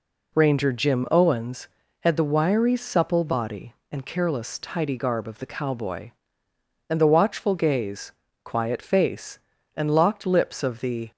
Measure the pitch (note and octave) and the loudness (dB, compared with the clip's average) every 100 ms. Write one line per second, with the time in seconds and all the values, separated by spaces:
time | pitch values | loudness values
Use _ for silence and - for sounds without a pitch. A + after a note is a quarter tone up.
0 | _ _ _ - D#3 C#3+ C#3 A#2+ D3 B2+ | _ _ _ 2 4 4 0 0 0 0
1 | B2 E3+ F3+ A#2+ A#2 B2 - _ _ _ | 2 4 4 2 -4 -10 -16 _ _ _
2 | E3+ D#3 D3 D3+ D#3+ G#3+ A#3+ B3 - F3 | 0 2 0 2 2 2 2 0 0 0
3 | D#3+ E3+ D#3 C3 A2 G#2 A#2+ _ _ C#3+ | 2 0 0 -2 -2 -8 -12 _ _ -10
4 | - F3 F3 C3+ A2+ - - F3 D3 B2+ | -6 -2 -2 -2 -6 -12 -8 -4 -2 -2
5 | C3 A#2 A2 A2 - - C#3+ B2 G#2 F2+ | -2 -2 -6 -10 -12 -6 -4 -4 -4 -6
6 | G#2+ _ _ _ _ _ _ _ _ D#3+ | -10 _ _ _ _ _ _ _ _ 2
7 | D#3 D#3 G#3 - G#3 F#3 D#3+ C3 G2+ G2+ | 6 6 4 0 -4 0 0 0 -4 -8
8 | - _ _ _ - A#2 A2+ B2 - F#3+ | -14 _ _ _ -6 -4 -2 -4 0 2
9 | D#3+ G2+ - - _ _ _ - D3+ D#3 | 2 -2 -14 -18 _ _ _ -4 0 4
10 | F3+ G#3+ F#3 F3+ - - C3+ A#2 B2+ A#2 | 2 0 0 2 2 -2 -4 -2 -4 -4
11 | A2+ | -6